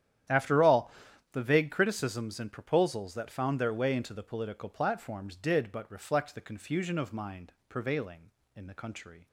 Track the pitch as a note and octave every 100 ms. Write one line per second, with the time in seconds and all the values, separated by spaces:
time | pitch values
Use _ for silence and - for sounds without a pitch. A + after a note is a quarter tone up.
0 | _ _ - C3 - D3 D#3+ B2 - -
1 | - - _ C3 A#2+ D3+ D#3 - G3 G3+
2 | B2+ A2 A2+ G2+ A2 - - D#3+ F3+ A#2
3 | F#2+ A#2 A2 - C3 C#3 A#2+ A2 C3 B2+
4 | A#2 G#2 - A2+ G#2+ G#2 A2+ - F3 A3+
5 | - G2+ G2 F2+ C#3+ E3 A2+ A2 G#2+ G2
6 | - D3 C#3+ - - G#2+ - D#3+ F3+ E3+
7 | A2+ A2 G#2 F#2 F2 _ _ B2+ A#2+ D3
8 | G2+ E2+ E2+ _ _ - F#2+ F#2+ A2+ G#2
9 | F2 E2+ F#2